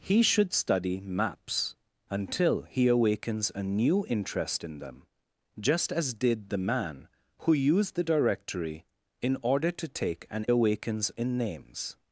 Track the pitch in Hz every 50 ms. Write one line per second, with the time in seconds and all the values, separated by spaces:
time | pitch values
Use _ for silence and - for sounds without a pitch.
0 | - - 190 226 220 - - 214 202 180 - - - - 101 92 90 92 92 95
1 | 98 98 92 92 110 104 - _ _ - - - - - - _ _ _ _ _
2 | _ _ 98 101 98 - - - 180 165 120 80 71 - - 131 123 123 120 120
3 | 117 107 107 - - 120 107 110 107 - - 101 98 95 98 104 117 139 175 202
4 | 190 - 123 107 95 - - 92 82 - - - - 80 78 71 71 67 62 65
5 | - _ _ _ _ _ _ _ _ _ _ 110 101 135 160 170 - - - 160
6 | 156 131 117 104 127 120 117 110 101 98 104 95 92 104 127 127 104 80 71 67
7 | 73 - _ _ _ _ _ _ - 170 160 143 135 139 165 196 208 - _ 175
8 | 170 160 160 151 131 113 101 - _ - - 92 82 80 78 80 - _ _ _
9 | _ _ _ _ - 127 135 131 - 120 135 139 147 170 170 - - 151 _ -
10 | 113 90 82 _ - _ - 110 107 - 120 123 117 107 107 - - 117 110 110
11 | 104 - - - 117 127 123 123 120 104 82 71 60 60 57 - - - - _
12 | _ _